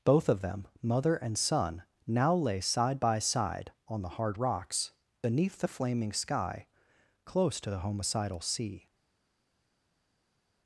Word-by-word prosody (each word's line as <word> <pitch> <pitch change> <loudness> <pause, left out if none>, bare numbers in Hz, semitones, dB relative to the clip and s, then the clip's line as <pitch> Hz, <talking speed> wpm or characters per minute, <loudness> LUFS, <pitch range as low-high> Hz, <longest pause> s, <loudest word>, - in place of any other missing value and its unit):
Both 145 +4 +6
of 100 - +4
them, 95 +1 -6
mother 130 +8 +3
and 115 -7 -4
son, 85 -3 +2 0.2
now 125 +9 +4
lay 135 - +1
side 120 +8 +2
by 115 -3 +3
side, 105 - 0 0.2
on 110 -2 -5
the 90 -2 -8
hard 110 -2 -2
rocks, 125 0 0 0.3
beneath 155 +11 +1
the 175 - +1
flaming 120 -9 -2
sky, - - -2 0.6
close 185 -4 +1
to 105 - -6
the 100 -2 -4
homicidal 100 -1 -2
sea. 100 +2 -3
115 Hz, 135 wpm, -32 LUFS, 100-130 Hz, 0.6 s, Both